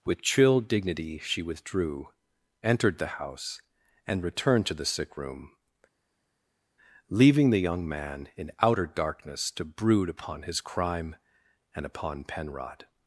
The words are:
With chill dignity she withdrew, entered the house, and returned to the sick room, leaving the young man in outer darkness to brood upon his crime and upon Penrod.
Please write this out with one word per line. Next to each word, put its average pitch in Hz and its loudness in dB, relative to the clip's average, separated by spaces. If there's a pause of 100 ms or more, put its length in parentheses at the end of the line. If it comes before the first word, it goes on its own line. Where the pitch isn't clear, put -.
With - -2
chill 131 6
dignity 85 -2
she - -6
withdrew, 82 -4 (540)
entered 110 4
the - -6
house, 69 -10 (460)
and 95 -2
returned 107 2
to - -4
the 76 -8
sick - -6
room, 69 -12 (1500)
leaving 139 8
the 104 4
young 87 -2
man 73 -8
in 76 -10
outer 110 4
darkness 78 -6
to 82 -8
brood 101 2
upon 78 -10
his - -8
crime 85 -4 (600)
and 80 -8
upon 71 -8
Penrod. 69 -12 (180)